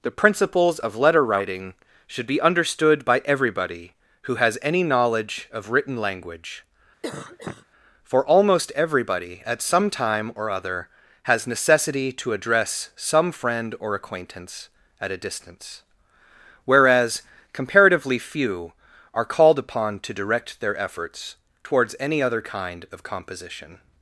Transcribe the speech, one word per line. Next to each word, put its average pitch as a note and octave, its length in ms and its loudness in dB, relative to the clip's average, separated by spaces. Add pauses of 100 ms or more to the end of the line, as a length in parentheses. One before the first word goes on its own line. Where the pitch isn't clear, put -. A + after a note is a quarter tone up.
The - 80 -4
principles F#3 680 2
of G#2+ 180 -6
letter D3+ 260 6
writing G2 520 -2 (320)
should - 180 -8
be C#3 160 -2
understood D#3 640 2
by B2+ 180 2
everybody F#2 720 -2 (300)
who B2+ 120 -4
has A2+ 280 0
any E3 180 0
knowledge A#2+ 720 -2
of G#2+ 180 -12
written B2+ 280 -2
language, F2+ 680 -8 (1400)
for C3 240 0
almost F#3+ 460 4
everybody G2+ 720 -2
at A#2 180 -6
some G3+ 280 2
time A2 460 -2
or G#2+ 160 -6
other F2+ 360 -6 (360)
has A#2 240 0
necessity C3+ 680 0
to A#2+ 200 -4
address A2+ 600 -2
some E3 360 0
friend A#2 480 -4
or G#2 160 -4
acquaintance F2+ 760 -12 (320)
at G2 100 -6
a F#2+ 60 -6
distance, - 640 -14 (840)
whereas B2+ 580 4 (300)
comparatively D3 680 4
few F#2+ 540 -6 (420)
are A2+ 100 0
called D#3+ 320 6
upon A2 420 -4
to - 140 -12
direct G#2 460 -4
their G#2 180 -2
efforts - 600 -8 (260)
towards A#2+ 360 2
any D3 220 -2
other A#2 200 0
kind F2+ 500 -10
of F#2 100 -16
composition. F2+ 760 -12 (220)